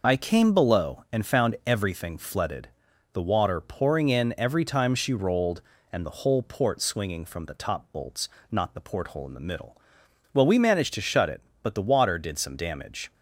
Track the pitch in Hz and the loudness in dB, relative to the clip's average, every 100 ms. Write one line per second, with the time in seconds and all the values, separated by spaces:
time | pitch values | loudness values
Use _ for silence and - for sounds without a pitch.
0 | 123 131 - 220 220 190 127 107 76 67 | 2 0 2 4 6 6 6 4 2 -8
1 | _ 113 104 131 117 - - 117 101 87 | _ -4 2 2 2 0 0 2 0 -2
2 | 85 80 - 101 80 67 - _ _ _ | -8 -10 -6 -2 -2 -4 -14 _ _ _
3 | _ - 87 107 101 87 - - 139 160 | _ -6 0 2 2 0 -8 -2 0 2
4 | 147 123 120 - 120 160 160 139 127 127 | 2 2 0 0 -2 0 0 0 2 0
5 | - 117 95 90 87 85 _ _ _ 87 | -2 -2 0 0 0 -4 _ _ _ -8
6 | 85 - 135 131 120 - 120 - - 110 | -8 -4 0 0 -2 -2 0 0 -4 -4
7 | 98 85 85 87 78 76 - 92 - 76 | -6 -6 -10 -10 -12 -8 -4 -6 -6 -10
8 | - - - - _ 107 87 - - 95 | -10 -8 -10 -12 _ -4 -4 -8 -8 -6
9 | 85 76 69 65 82 85 - _ _ _ | -6 -10 -12 -10 -8 -8 -10 _ _ _
10 | _ _ _ 139 135 240 233 190 139 - | _ _ _ 2 4 6 4 2 0 -4
11 | - 143 85 - _ _ 113 - 98 135 | 0 0 0 -4 _ _ -6 -4 2 4
12 | 117 85 78 76 - 67 85 73 - - | 4 0 -6 -8 -8 -6 -6 -6 -10 -14
13 | - _ | -14 _